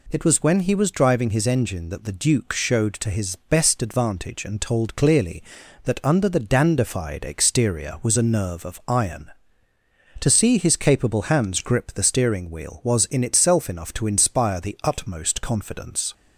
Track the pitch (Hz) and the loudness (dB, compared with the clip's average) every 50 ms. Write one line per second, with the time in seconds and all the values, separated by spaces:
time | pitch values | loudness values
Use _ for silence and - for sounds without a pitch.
0 | _ - - 147 - 170 151 - - 151 175 196 175 185 202 196 208 185 - - | _ -6 -6 0 2 2 2 4 2 2 2 2 2 0 0 0 0 -2 2 2
1 | 139 127 127 120 123 113 98 110 101 123 123 131 120 95 95 87 85 85 95 - | 4 4 4 2 0 0 0 0 0 0 2 0 0 -2 -4 -8 -8 -8 -10 -8
2 | - 107 95 90 - 156 156 117 - _ - - - - 127 113 107 107 98 - | -8 -10 -8 -2 2 2 2 2 0 _ -6 -4 -2 0 2 2 2 0 -2 -4
3 | - 110 85 113 104 92 - - _ _ 156 160 156 - - - 123 107 - 127 | -6 -4 -4 -4 -4 -6 -8 -12 _ _ 0 2 2 2 0 0 -4 -4 -2 -2
4 | 120 113 101 90 - - - - - - 104 104 - - 120 113 113 107 - - | -2 -2 -4 -6 -8 -10 -10 -10 -8 -8 -6 -6 -4 -2 0 0 0 -2 0 2
5 | 143 151 165 143 101 82 90 - - - - - - - - - - - - - | 4 4 4 4 2 -2 -8 -14 -16 -18 -20 -20 -20 -20 -20 -8 -4 -4 -4 0
6 | - 131 160 196 196 202 175 156 113 - 135 127 151 170 165 135 110 - - 95 | 2 2 2 4 2 2 0 -2 0 2 2 4 4 4 4 2 0 -2 -4 -8
7 | 82 73 73 - - 65 76 - - - - 123 117 104 87 78 71 73 78 - | -6 -6 -8 -8 -8 -10 2 4 4 4 6 4 2 2 0 -4 -8 -10 -10 -4
8 | - 117 110 120 117 117 113 107 98 90 87 85 - 90 - - - - 123 123 | -2 0 2 2 2 2 2 0 0 -2 -6 -8 -10 -12 -12 -12 -4 -2 0 0
9 | 113 87 78 76 78 - - _ _ _ _ _ _ _ _ _ _ _ _ _ | 0 -2 -6 -10 -14 -18 -20 _ _ _ _ _ _ _ _ _ _ _ _ _
10 | _ _ _ - - 143 - - - 240 254 190 - 170 151 - - 156 139 - | _ _ _ -2 2 4 4 6 6 4 4 2 4 2 0 2 4 2 2 4
11 | - 113 104 107 - - 156 147 110 95 90 - - - 123 120 - - - - | 2 -2 -2 -2 0 0 0 0 0 -2 -4 -6 -2 -2 -2 -2 -2 -6 -8 -2
12 | 95 - - 127 127 120 107 92 90 85 82 80 73 67 - - - 117 120 117 | -2 0 2 2 0 0 -2 -4 -6 -10 -12 -12 -12 -14 -16 -6 -2 0 2 2
13 | - - - 131 123 120 - - - 175 180 165 - - 90 85 85 - - - | 0 0 0 -2 -2 0 2 2 4 4 2 2 0 -4 -8 -8 -10 -10 -6 -4
14 | 110 107 104 98 - - _ 131 120 104 95 87 87 101 - - - 156 - - | -2 0 0 0 0 0 _ 0 0 0 -2 -4 -6 -8 -10 -4 -4 -4 -4 -4
15 | - 113 90 80 80 - - - - - 120 104 - - - - - 62 - - | -8 -10 -10 -6 -6 -6 -6 -4 -4 -4 -4 -4 -4 -6 -12 -12 -12 -6 -6 -6
16 | - - - _ _ _ _ | -6 -6 -10 _ _ _ _